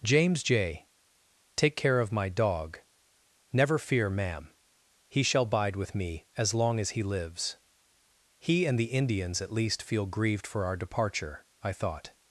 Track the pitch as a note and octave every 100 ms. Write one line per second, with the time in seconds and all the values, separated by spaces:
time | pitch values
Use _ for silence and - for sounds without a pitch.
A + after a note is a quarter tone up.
0 | A2 C#3+ F3 E3+ - A#2+ F2+ D#2 - _
1 | _ _ _ _ _ - D3+ - C#3 B2+
2 | A2 G#2+ G2 F2+ G#2+ E2+ D#2+ - _ _
3 | _ _ _ _ _ A#2+ C#3+ D#3 - B2+
4 | G#2 G2 F#2+ D#2+ D#2 _ _ _ _ _
5 | _ C#3+ C3 C#3 A#2 G#2+ G#2 G2 F#2+ G#2
6 | F2+ D#2+ _ - A2 A2+ A#2 A#2 G2+ A2+
7 | G2 G2 E2 E2+ - - _ _ _ _
8 | _ _ _ _ - E3+ E3 A#2+ A2+ C3
9 | C3+ G2 F2+ F#2 F#2+ A2 A2+ - - A2
10 | G2 G2 A2 G#2 - G#2+ F#2 F#2 F#2 -
11 | G#2+ - D2+ D2 _ _ G2+ F#2+ G2 D#2
12 | - _ _